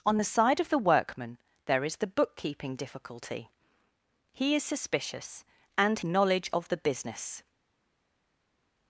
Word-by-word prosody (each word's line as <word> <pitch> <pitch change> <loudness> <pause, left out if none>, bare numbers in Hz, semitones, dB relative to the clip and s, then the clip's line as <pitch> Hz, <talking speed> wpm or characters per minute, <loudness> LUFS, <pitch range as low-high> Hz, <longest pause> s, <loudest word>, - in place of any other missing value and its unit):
On 210 +1 +3
the 210 - +2
side 235 - +4
of 345 - -1
the 305 - +4
workman 120 - +2 0.3
there 130 +1 +2
is 155 +1 -4
the 215 - -1
bookkeeping 150 - -2
difficulty. 130 -3 -10 0.8
He 280 +3 +1
is 295 - 0
suspicious, 295 - -4 0.3
and 215 +2 +4
knowledge 185 +1 +3
of 170 0 -1
the 180 - -1
business. 130 -8 -4
185 Hz, 130 wpm, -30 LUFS, 135-225 Hz, 0.8 s, side